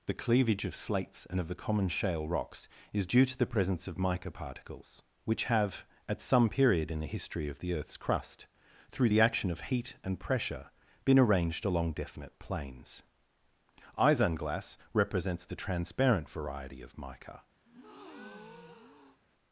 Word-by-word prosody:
The -, -, 0 dB
cleavage 115 Hz, -4 st, +2 dB
of -, -, -4 dB
slates -, -, 0 dB
and 95 Hz, +1 st, -3 dB
of 90 Hz, -, -3 dB
the 90 Hz, -, -5 dB
common 105 Hz, -4 st, 0 dB
shale 85 Hz, -3 st, -1 dB
rocks 85 Hz, -, -3 dB, 0.2 s
is 100 Hz, -2 st, 0 dB
due 125 Hz, +8 st, +7 dB
to 130 Hz, -1 st, -1 dB
the -, -, +3 dB
presence 95 Hz, -7 st, 0 dB
of 90 Hz, -1 st, -8 dB
mica 90 Hz, -1 st, -1 dB
particles -, -, -10 dB, 0.2 s
which 110 Hz, -, 0 dB
have, 105 Hz, -5 st, 0 dB, 0.2 s
at -, -, -2 dB
some 120 Hz, -3 st, +5 dB
period 105 Hz, -, +3 dB
in 80 Hz, -1 st, -4 dB
the 75 Hz, -2 st, -6 dB
history 75 Hz, -, -3 dB
of 70 Hz, -, -8 dB
the 90 Hz, -1 st, -3 dB
earth's 75 Hz, -, -4 dB
crust, -, -, -2 dB, 0.4 s
through 125 Hz, -3 st, +2 dB
the 110 Hz, 0 st, +4 dB
action 110 Hz, -4 st, +4 dB
of 85 Hz, 0 st, -6 dB
heat 125 Hz, +1 st, -3 dB
and 95 Hz, -1 st, -4 dB
pressure, 90 Hz, -, -2 dB, 0.3 s
been 135 Hz, 0 st, +7 dB
arranged 95 Hz, -6 st, +3 dB
along 85 Hz, -4 st, +1 dB
definite -, -, -9 dB
planes. 65 Hz, -3 st, -6 dB, 0.9 s
Isinglass 80 Hz, -3 st, +2 dB, 0.2 s
represents 90 Hz, -1 st, +1 dB
the -, -, -9 dB
transparent 95 Hz, +2 st, +1 dB
variety 70 Hz, -4 st, -8 dB
of -, -, -16 dB
mica. 65 Hz, -1 st, -13 dB
90 Hz, 150 wpm, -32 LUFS, 80-110 Hz, 0.9 s, due